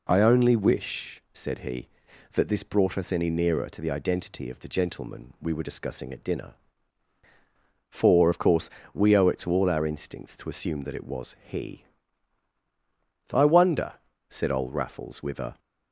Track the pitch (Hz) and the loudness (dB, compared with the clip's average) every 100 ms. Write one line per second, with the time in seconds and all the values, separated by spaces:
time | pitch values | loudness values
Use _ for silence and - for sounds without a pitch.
0 | - 92 110 123 123 113 101 123 - - | 2 4 6 6 6 4 4 2 -2 -8
1 | - - _ - - 65 67 62 - _ | -10 -16 _ -10 -6 -6 -6 -8 -10 _
2 | _ - _ - 78 104 - 104 92 - | _ -20 _ 0 0 -2 0 0 2 0
3 | 90 90 85 82 87 78 55 - 78 73 | -2 -2 0 0 0 0 -4 -6 -6 -4
4 | 80 90 - - 62 62 71 92 90 - | -2 -2 -4 -10 -12 -10 -6 -2 -2 -4
5 | 58 53 62 - 82 78 78 - 65 - | -10 -10 -16 -8 -4 -4 -4 -6 -8 -8
6 | 65 65 - 82 50 _ _ _ _ _ | -10 -8 -4 -4 -6 _ _ _ _ _
7 | _ _ _ _ _ _ _ _ _ - | _ _ _ _ _ _ _ _ _ 2
8 | 110 87 85 87 98 82 - - - - | 4 6 6 4 2 2 0 -16 -14 0
9 | 104 101 92 - 85 90 95 80 78 78 | 4 6 4 0 -2 0 2 0 -2 -4
10 | - - - - - 76 - 76 69 67 | -10 -12 -14 -12 -10 -6 -4 -4 -6 -8
11 | - 65 62 - - 90 53 50 _ _ | -8 -8 -8 -14 -8 -8 -8 -12 _ _
12 | _ _ _ _ _ _ _ _ _ _ | _ _ _ _ _ _ _ _ _ _
13 | _ _ _ 123 147 170 185 156 - - | _ _ _ 2 6 6 6 2 -4 -10
14 | _ _ _ - 78 67 64 71 65 - | _ _ _ -4 0 0 -2 -4 -6 -8
15 | - - 71 69 62 - _ _ _ | -12 -8 -8 -6 -8 -10 _ _ _